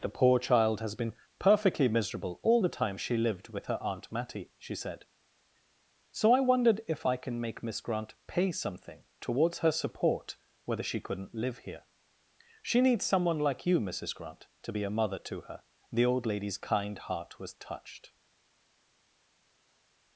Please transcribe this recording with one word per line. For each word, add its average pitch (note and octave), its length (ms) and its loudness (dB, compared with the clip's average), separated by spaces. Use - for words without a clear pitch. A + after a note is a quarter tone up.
"The - 80 -4
poor B2+ 300 4
child A2 400 4
has A2 160 -6
been A2+ 180 -4
perfectly G3 500 4
miserable G#2 540 0
all A#3 220 4
the F3+ 80 2
time G#2 280 -2
she - 200 -2
lived A2 320 0
with G#2+ 180 -6
her A#2 160 -2
aunt G2 300 -6
Mattie," A2+ 440 -8
she - 200 -8
said. F2 300 -10
"So A3 200 4
I B3+ 60 6
wondered B3 480 4
if - 180 -4
I B2+ 120 2
can A#2+ 240 -4
make A#2 240 -4
Miss A2 160 -4
Grant A2 340 -4
pay F#3 240 0
something - 500 -8
towards C#3+ 380 0
her D#3+ 140 2
support - 640 -2
whether A2 200 -2
she - 160 -4
couldn't F#2+ 340 -6
live A#2 240 -4
here. E2 240 -10
She - 180 2
needs B3+ 240 2
someone F3 360 2
like D3 260 0
you, F3 140 4
Missus F#2+ 320 -4
Grant, - 340 -12
to A2+ 100 -6
be G#2 140 -2
a G2 60 -2
mother G#2 300 0
to F#2 220 -8
her." - 220 -12
The A#2 140 2
old B2 220 2
lady's G2+ 320 -2
kind G#2 400 -2
heart - 420 -8
was F#2+ 140 -10
touched. - 580 -14